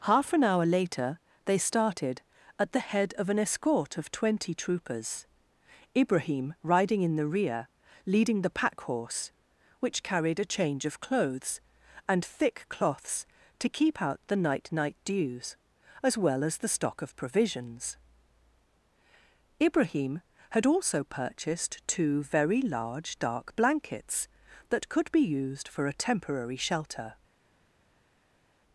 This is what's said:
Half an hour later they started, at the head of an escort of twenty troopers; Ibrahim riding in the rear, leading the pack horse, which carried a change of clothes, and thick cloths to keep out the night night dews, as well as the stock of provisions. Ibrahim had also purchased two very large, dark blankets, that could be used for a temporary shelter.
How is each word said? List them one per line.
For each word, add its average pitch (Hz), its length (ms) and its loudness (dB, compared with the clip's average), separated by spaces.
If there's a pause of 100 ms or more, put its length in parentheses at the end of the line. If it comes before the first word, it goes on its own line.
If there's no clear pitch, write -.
Half 254 280 4
an 320 100 6
hour 185 220 4
later 170 540 0 (260)
they 196 140 2
started, 220 640 0 (340)
at 202 140 0
the 262 80 0
head 202 400 0
of 190 100 -2
an 208 80 2
escort 208 640 0
of 151 100 -8
twenty 214 460 -2
troopers; - 720 -6 (680)
Ibrahim 156 680 0
riding 185 400 4
in 165 140 2
the 151 100 0
rear, 151 420 -2 (380)
leading 214 340 4
the 175 140 0
pack - 260 -2
horse, - 500 -6 (480)
which - 220 -2
carried 165 380 0
a 208 120 -4
change 143 340 0
of - 160 -4
clothes, 143 600 -2 (480)
and 185 160 2
thick - 420 -2
cloths - 600 -2 (320)
to - 100 -2
keep 311 320 2
out 147 240 -2
the 202 100 -2
night 160 360 0
night 151 340 -2
dews, 139 500 -4 (460)
as 254 160 2
well 143 260 2
as 160 140 -2
the - 160 -4
stock - 300 -4
of - 120 -12
provisions. 127 840 -2 (1600)
Ibrahim 160 640 2 (260)
had - 160 2
also 185 380 2
purchased - 840 -6
two 147 360 0
very 160 400 2
large, 127 560 -4
dark 120 360 -4
blankets, - 720 0 (420)
that - 200 -2
could - 220 0
be 330 100 4
used 135 460 -2
for - 180 -4
a 139 80 -2
temporary 135 640 -2
shelter. 139 600 -4 (1600)